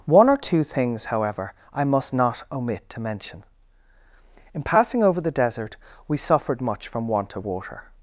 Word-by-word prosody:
One 195 - +8
or 280 - +6
two 170 - +2
things, 125 -6 -2
however, 105 -4 -3 0.2
I 145 - -1
must 135 -1 +2
not 125 -2 +1
omit 125 -3 -6
to - - -10
mention. 110 -3 -7 1.1
In 150 - -7
passing 225 - +4
over 185 -3 +4
the 165 -1 -2
desert 115 -5 -2 0.3
we 150 - -1
suffered 145 -4 +3
much 105 -4 -4
from 115 -1 -5
want 100 -3 -2
of 95 +1 -8
water. 95 -1 -9
125 Hz, 170 wpm, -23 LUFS, 110-155 Hz, 1.1 s, One